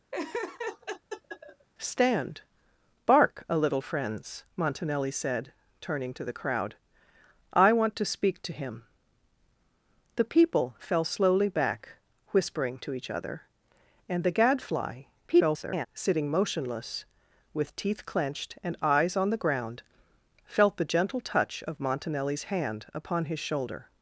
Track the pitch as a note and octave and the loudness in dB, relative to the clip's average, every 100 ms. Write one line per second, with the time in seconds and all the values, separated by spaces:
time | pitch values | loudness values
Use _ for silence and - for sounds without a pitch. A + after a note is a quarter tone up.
0 | _ F4+ - A#4+ A4 - A4+ - - - | _ -8 -6 -8 -8 -8 -10 -8 -12 -12
1 | _ - _ - - - _ _ - - | _ -16 _ -18 -18 -20 _ _ -8 0
2 | B3+ G#3 B2+ - _ _ _ _ _ _ | 2 2 -4 -10 _ _ _ _ _ _
3 | - C#4 - - - D#3+ D3+ C#3 - D3+ | 6 8 6 2 -2 0 2 0 -2 -2
4 | A#2+ A2 - - _ - D#3 C3+ D#3+ C#3+ | -2 -4 -8 -16 _ -4 -4 -2 -4 -2
5 | C3+ - C#3+ B2 B2+ _ _ _ - C#3+ | -2 -2 -2 -2 -4 _ _ _ -6 -4
6 | B2+ B2+ B2 - D3 A#2+ G2+ - _ _ | -4 -6 -8 -6 -2 -2 -2 -8 _ _
7 | _ _ - _ _ - G3 A3+ A3 - | _ _ -20 _ _ 6 6 6 2 0
8 | G#3+ - G3 F#3 - D#3 C3 A#2 - _ | -4 0 0 0 -12 -8 -8 -8 -16 _
9 | _ _ _ _ _ _ _ _ _ _ | _ _ _ _ _ _ _ _ _ _
10 | _ - A#3 E4 E4 D#3 B2+ - - E3+ | _ -2 2 6 6 4 0 -6 -2 0
11 | E3 - F#3+ F#3+ G3+ F3+ B2+ G#2+ - - | 0 2 4 4 2 2 0 -2 -12 -20
12 | _ _ _ G3 - - B2+ B2+ - C3 | _ _ _ 0 0 -2 -4 -4 -6 -6
13 | - F#2+ - D#3 _ _ _ _ _ _ | -4 -6 -6 -10 _ _ _ _ _ _
14 | - F3+ F3 F3 A#3 C4+ - D3 A2 B2 | -4 0 0 4 2 2 -2 -4 -4 -8
15 | - _ - F4 D#3+ D#3 - F3 B2 - | -16 _ 2 4 4 0 -4 -4 -4 -4
16 | - D3 D3 D#3 G#3 E3+ B2+ A#2 - - | 0 0 2 0 0 -2 -4 -6 -8 -12
17 | - _ _ _ _ D3+ D3 - G3 G#3 | -14 _ _ _ _ -4 -4 -2 -4 -4
18 | - F#3+ C#3 C#3+ - - F3 E3 D3+ C#3+ | -2 -2 -2 -4 -12 -8 -8 -2 2 4
19 | F3 G3 F#3+ A3 E3 C3+ A#2 A#2+ _ _ | 4 2 0 0 0 0 -4 -10 _ _
20 | _ _ _ _ - - G#3 - D#3 E3+ | _ _ _ _ -6 4 4 4 0 2
21 | F#3+ B3+ - E3 A2 - - D#3 C3+ C3 | 0 -4 0 0 0 -4 -10 -6 -4 -2
22 | - D3 C#3 D3 - F#3+ C3 G#2+ - - | -2 -4 -2 -4 -4 -4 -2 -4 -8 -12
23 | - E3+ D3 D#3 - D3 B2 F#2 - _ | -4 -2 -2 -4 -4 -4 -4 -8 -12 _